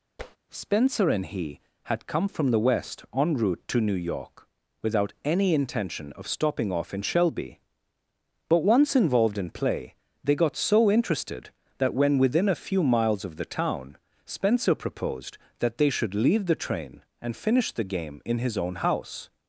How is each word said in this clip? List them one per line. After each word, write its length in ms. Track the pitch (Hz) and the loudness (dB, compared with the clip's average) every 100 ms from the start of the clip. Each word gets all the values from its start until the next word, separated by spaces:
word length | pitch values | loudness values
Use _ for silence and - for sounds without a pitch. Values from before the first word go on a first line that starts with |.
| _ - - _ _ | _ -16 -16 _ _
Spencer 580 | - - 208 262 - 180 | -16 -2 2 2 2 2
and 160 | 104 87 | 2 -2
he 340 | 98 78 71 _ _ | -4 -6 -8 _ _
had 240 | - 110 - | -4 -4 -2
come 200 | 160 196 | -2 -2
from 200 | - 139 | 0 2
the 120 | 113 | 4
west 440 | 117 110 - - - 127 | 4 2 -2 -16 -8 -2
en 200 | 160 139 | 0 2
route 260 | 104 87 - | 0 -2 -2
to 120 | 120 | 0
New 200 | 107 95 | 0 -2
York 480 | 85 73 65 - _ _ _ _ | -2 -6 -8 -18 _ _ _ _
without 320 | 113 104 101 - | -2 0 -2 -4
any 300 | 147 180 196 | -2 0 2
intention 580 | 156 131 123 95 - 71 | 2 0 -4 -4 -8 -12
of 120 | - - | -12 -10
stopping 460 | - 151 - 107 | -2 -2 0 -2
off 200 | 87 85 | -2 -4
in 100 | 98 | -6
Shelby. 580 | - 170 175 104 65 - _ _ _ _ _ _ _ _ _ | -2 0 0 -2 -10 -14 _ _ _ _ _ _ _ _ _
But 160 | 165 | 2
once 320 | 170 247 285 262 | 4 4 4 4
involved 420 | 170 123 113 101 | 4 4 4 0
in 140 | 90 | -6
play, 420 | - 131 82 64 _ _ _ | -2 -2 -2 -6 _ _ _
they 100 | - | -2
got 220 | 143 160 - | 2 2 0
so 340 | - 220 220 | 2 4 4
interested 600 | 220 - 160 - 67 - _ _ _ | 2 0 -4 -4 -10 -10 _ _ _
that 160 | 131 | 0
when 240 | 120 143 139 | 2 2 4
within 300 | 131 147 202 | 4 4 0
a 160 | 175 | -2
few 180 | - 190 | -2 0
miles 420 | 147 117 110 104 | 2 2 2 0
of 120 | 92 78 | -4 -6
the 100 | 85 | -6
town, 500 | - 165 82 67 - _ _ - | -4 -4 -4 -8 -18 _ _ -16
Spencer 480 | - 196 233 - | -4 0 2 0
proposed 640 | 147 107 - 82 65 - - _ _ | 0 -2 -4 -4 -4 -10 -20 _ _
that 180 | 120 - | -4 0
they 120 | 147 | 0
should 260 | - 104 101 | 0 -2 2
leave 320 | 127 214 180 | 2 2 0
the 80 | 160 | -4
train 480 | - 92 69 - _ _ | -2 -6 -6 -14 _ _
and 140 | 120 113 | -10 -4
finish 340 | - 247 - | 0 0 0
the 140 | - | -4
game 360 | 98 92 78 71 - | -4 -4 -6 -10 -4
in 140 | 120 | -2
his 180 | 123 104 | -2 -2
own 180 | 90 90 | -4 -2
house. 540 | - 113 - - - _ | -2 -2 -6 -16 -16 _